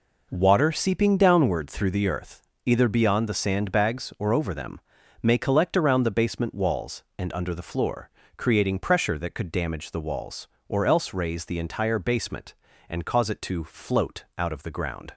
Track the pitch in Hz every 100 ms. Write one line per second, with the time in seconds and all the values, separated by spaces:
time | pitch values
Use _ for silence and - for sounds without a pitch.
0 | _ _ _ 90 92 101 156 156 190 180
1 | 202 196 185 175 127 85 73 - 98 98
2 | 98 76 - - _ _ - 120 123 117
3 | 110 104 110 101 104 98 101 107 107 127
4 | - - 104 123 127 71 58 50 _ _
5 | _ _ 113 120 - 135 180 185 151 131
6 | 117 104 113 - 123 101 92 69 55 -
7 | _ - 90 90 87 85 - 131 101 -
8 | - _ _ - - 107 98 95 - 180
9 | - 78 85 - 90 90 85 80 - 85
10 | 78 67 53 - - _ _ 101 98 165
11 | - 92 85 85 - 85 82 - 110 113
12 | 92 123 - 60 - _ _ _ _ 85
13 | 82 120 110 104 - 87 78 - - 123
14 | 78 - - - 85 76 82 76 73 50
15 | 50